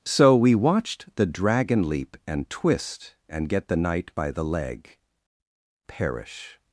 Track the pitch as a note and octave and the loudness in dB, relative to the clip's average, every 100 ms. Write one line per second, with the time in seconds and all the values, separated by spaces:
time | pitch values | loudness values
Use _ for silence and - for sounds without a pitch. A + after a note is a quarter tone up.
0 | - - C#3 B2+ B2 A2+ C3 G#3 - - | -4 6 6 8 6 4 2 0 -4 -14
1 | - - G2 D2+ G2+ A#2+ B2+ A#2 D#2+ D2+ | -12 -2 -2 0 0 0 0 0 0 -4
2 | C2 - - D2+ C#2 - F3 G#2+ - - | -6 -14 -8 -6 -6 -2 0 0 -4 -14
3 | - _ _ D#2 D2+ G2 - E2 F2 F2 | -20 _ _ -8 -4 -4 -2 -2 0 -2
4 | - - D2 C#2+ D#2+ E2 C2 A#1+ - _ | -6 -6 -6 -4 -4 -4 -6 -10 -16 _
5 | _ _ _ _ _ _ _ _ - - | _ _ _ _ _ _ _ _ -20 -6
6 | E2+ A#1 - - - - _ | -4 -4 -12 -18 -20 -20 _